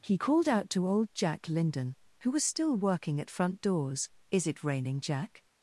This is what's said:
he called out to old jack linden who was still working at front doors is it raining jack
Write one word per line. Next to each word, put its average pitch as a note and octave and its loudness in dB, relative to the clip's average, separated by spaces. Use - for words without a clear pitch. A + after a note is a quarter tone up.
he G3 2
called D#4 4
out A3+ 2
to F#3 0
old G#3 2
jack D#3+ -2
linden D3 0
who B3+ 0
was D4 0
still D#4 0
working F3+ 0
at - -6
front F#3 -2
doors C#3+ -2
is F#3 2
it D3 -4
raining C3+ -2
jack D3+ -4